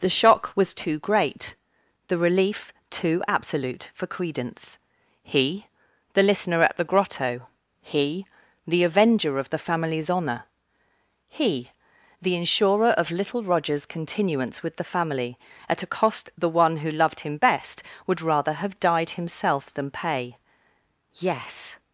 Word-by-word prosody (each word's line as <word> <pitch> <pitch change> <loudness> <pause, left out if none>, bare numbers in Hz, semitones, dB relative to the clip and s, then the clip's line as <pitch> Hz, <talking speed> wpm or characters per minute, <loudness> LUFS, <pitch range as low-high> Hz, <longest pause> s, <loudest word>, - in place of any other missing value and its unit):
The 185 - +2
shock 225 +5 +6
was 195 -2 +3
too 155 -3 -2
great, 210 +7 0 0.5
the 185 -2 0
relief 190 +4 +1 0.2
too 170 +1 0
absolute 140 -10 -2
for 185 - -7
credence. 155 -11 -6 0.4
He, 150 +8 0 0.5
the 195 - +7
listener 180 -4 +3
at - - +4
the 175 - 0
grotto? 130 -9 0 0.4
He, 150 +6 -1 0.4
the 175 +1 +3
avenger 190 -4 +4
of 135 -1 -4
the 160 - -2
family's 165 -1 -2
honour? 160 -10 -1 0.8
He, 125 0 -2 0.5
the 185 -1 0
insurer 200 +6 +4
of 170 -1 0
little 200 +7 -3
Roger's 150 -6 0
continuance 160 - -3
with 165 - -6
the 180 - -7
family 135 -8 -2 0.3
at 165 - 0
a - - -8
cost 220 +4 +1
the 170 - 0
one 165 -1 +4
who 155 +1 -4
loved 155 0 +1
him 150 -2 -6
best 255 - +2 0.2
would 185 -4 -1
rather 155 -1 +1
have 200 +3 -6
died 165 -2 +2
himself 170 -5 -2
than 140 -1 -5
pay? 130 -7 -4 0.8
Yes! - - -3
170 Hz, 140 wpm, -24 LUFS, 150-185 Hz, 0.8 s, the